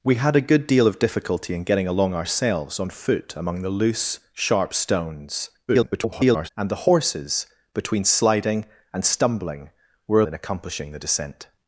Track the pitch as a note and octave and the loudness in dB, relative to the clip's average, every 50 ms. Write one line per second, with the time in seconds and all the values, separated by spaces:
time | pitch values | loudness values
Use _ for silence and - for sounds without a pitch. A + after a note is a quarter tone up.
0 | _ B2+ B2+ A#2 C3+ D3+ D3 C#3+ C3 - D#3 D3 C#3+ - C3+ B2+ A#2 A2 F#2+ - | _ 2 2 4 2 4 4 4 4 6 4 4 4 4 4 6 6 6 4 4
1 | - A2 - G#2 - - F#2 E2+ - - F2+ F2 F2 - G2+ G2 F#2 F2+ F2+ F#2+ | 0 0 0 -4 -2 -2 -4 -4 -2 -6 -6 -6 0 0 0 2 2 0 2 2
2 | G2 F#2+ F#2 E2+ E2 - - - B2+ A#2+ G2 D#2+ D2 C#2 - - F#2+ F#2 - - | 2 2 0 -4 -4 -4 -4 -2 0 0 0 -2 -4 -6 -6 -6 -6 -8 -8 -6
3 | - - A#2 E2 - - - D#2 F2 F2 F2 F2+ F#2 F#2+ G2 G2 A2 A#2 A2 - | 0 0 0 0 -2 -10 -10 -6 -6 -4 -4 -4 -4 -4 -2 0 0 0 0 -2
4 | - - - - _ _ _ - - - A#2 G2 F#2 - - - - - G#2 F2+ | -6 -6 -6 -10 _ _ _ -8 0 0 2 2 0 -2 -4 -6 -2 0 0 -2
5 | E2 D#2+ D#2 D2 D2 D2 - - - - _ _ _ - A#2+ B2 A2+ - - - | -2 -6 -10 -12 -12 -10 -8 -10 -10 -10 _ _ _ 2 2 2 4 2 -2 -4
6 | - A2 - - C3 B2+ A#2 D#2+ E2+ - _ - G2+ F#2+ G2+ - - F3+ F3+ E3 | -4 -6 0 2 2 4 4 2 -2 -8 _ -6 -4 -4 -4 2 4 4 4 4
7 | - - - D#2 C#2+ D2 - - - _ _ _ _ _ _ G#2 - - A2+ G#2 | 2 -2 -6 -6 -8 -6 -6 -6 -8 _ _ _ _ _ _ -6 -4 -2 -2 0
8 | F#2+ - - - A#2 A2 G#2+ G#2+ G#2 A2 G#2+ A2 G#2+ _ _ _ _ _ - F#2+ | 2 0 2 4 4 4 2 2 0 0 -2 -2 -6 _ _ _ _ _ -8 -4
9 | F#2 - - - C3+ A#2+ A#2 G#2 F2+ E2 D2 C#2+ D2 E2 _ _ _ _ _ _ | -2 -2 0 2 0 0 0 -2 -4 -8 -8 -10 -14 -20 _ _ _ _ _ _
10 | _ - G#2+ A2 G#2+ D#2 D#2 D#2 - - G2 F2 - F2+ - - - D2 D2+ D2 | _ 2 4 4 4 2 -2 -10 -6 -6 -6 -6 -6 -10 -8 -8 -10 -10 -10 -10
11 | - D2+ - - D2 C#2+ C#2 _ - _ _ _ _ | -6 -4 -4 -4 -4 -8 -10 _ -20 _ _ _ _